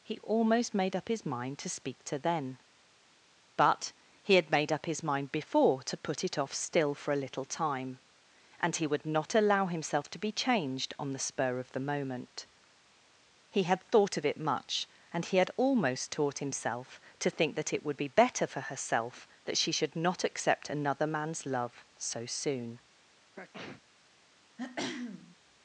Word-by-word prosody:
He 220 Hz, 0 st, -7 dB
almost 225 Hz, +2 st, +3 dB
made 190 Hz, -1 st, +1 dB
up 185 Hz, -, -4 dB
his 225 Hz, -2 st, -2 dB
mind 125 Hz, +4 st, -5 dB
to 185 Hz, -, -6 dB
speak 135 Hz, -8 st, -7 dB
to 150 Hz, -, -3 dB
then; 140 Hz, -4 st, -2 dB, 1.0 s
but -, -, +4 dB, 0.3 s
he 200 Hz, -, +5 dB
had 180 Hz, -, +5 dB
made 150 Hz, +1 st, +4 dB
up 150 Hz, -2 st, -1 dB
his 160 Hz, -1 st, -3 dB
mind 140 Hz, -3 st, -1 dB
before 155 Hz, -, +3 dB
to -, -, -4 dB
put 160 Hz, -1 st, -5 dB
it 185 Hz, -, -2 dB
off 140 Hz, -2 st, -2 dB
still 150 Hz, -4 st, +2 dB
for 145 Hz, +1 st, -4 dB
a 140 Hz, -1 st, +1 dB
little 130 Hz, 0 st, -6 dB
time, 130 Hz, -4 st, -3 dB, 0.6 s
and 170 Hz, -2 st, +1 dB
he 165 Hz, -2 st, 0 dB
would 150 Hz, +1 st, -1 dB
not 155 Hz, +4 st, -1 dB
allow 205 Hz, -3 st, +6 dB
himself 155 Hz, -4 st, -2 dB
to -, -, -9 dB
be 215 Hz, 0 st, -2 dB
changed 165 Hz, -, +1 dB
on 145 Hz, -2 st, -5 dB
the 135 Hz, -1 st, -2 dB
spur 130 Hz, -2 st, -1 dB
of 130 Hz, 0 st, -10 dB
the 130 Hz, -, -4 dB
moment. 135 Hz, -2 st, -5 dB, 1.0 s
He 200 Hz, -, +2 dB
had 185 Hz, +1 st, +1 dB
thought 200 Hz, -6 st, +4 dB
of 165 Hz, -, -3 dB
it -, -, +1 dB
much, -, -, -1 dB, 0.3 s
and 170 Hz, 0 st, -2 dB
he 190 Hz, -, +1 dB
had 185 Hz, 0 st, +5 dB
almost 230 Hz, -, +2 dB
taught 145 Hz, -2 st, 0 dB
himself 130 Hz, -3 st, -4 dB, 0.2 s
to 185 Hz, -, +3 dB
think 165 Hz, -3 st, +1 dB
that 155 Hz, -, -2 dB
it -, -, -1 dB
would 145 Hz, -2 st, -3 dB
be 145 Hz, -, -2 dB
better 225 Hz, -, +5 dB
for -, -, -7 dB
herself -, -, -3 dB, 0.2 s
that -, -, -1 dB
she 165 Hz, -, +4 dB
should 155 Hz, +2 st, +1 dB
not 175 Hz, +2 st, 0 dB
accept -, -, +1 dB
another 145 Hz, +1 st, 0 dB
man's 155 Hz, +1 st, -3 dB
love 125 Hz, -3 st, -4 dB
so 115 Hz, 0 st, -4 dB
soon. 120 Hz, -2 st, -3 dB
150 Hz, 170 wpm, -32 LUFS, 135-185 Hz, 1.0 s, allow